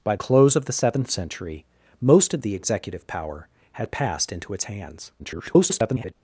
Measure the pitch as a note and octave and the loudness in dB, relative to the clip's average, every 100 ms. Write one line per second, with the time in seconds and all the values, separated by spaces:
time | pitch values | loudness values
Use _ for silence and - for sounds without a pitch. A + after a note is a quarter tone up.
0 | - G#2 - C3 C#3 C#3+ C3+ - A#2+ C3+ | -2 -4 4 6 8 4 -2 -2 0 0
1 | B2 - E2+ - E2+ D#2 _ _ _ _ | -4 -6 -6 -8 -10 -12 _ _ _ _
2 | B2 F3 - D3+ A2+ F#2+ - G#2 - F2+ | 6 6 6 -2 -4 -4 -2 -2 -4 -12
3 | - F2 D#2 D2+ - _ _ - A2+ - | -10 -8 -8 -10 -16 _ _ -8 -8 -4
4 | C3+ D#2+ - F2+ - G2 - G2+ D#2+ - | -4 -2 -6 -8 -10 -10 -8 -10 -12 -16
5 | - _ - E2+ - F3 F#3 - A2 B2 | -20 _ -12 -12 4 4 4 0 -2 -2
6 | A#2+ - | -6 -12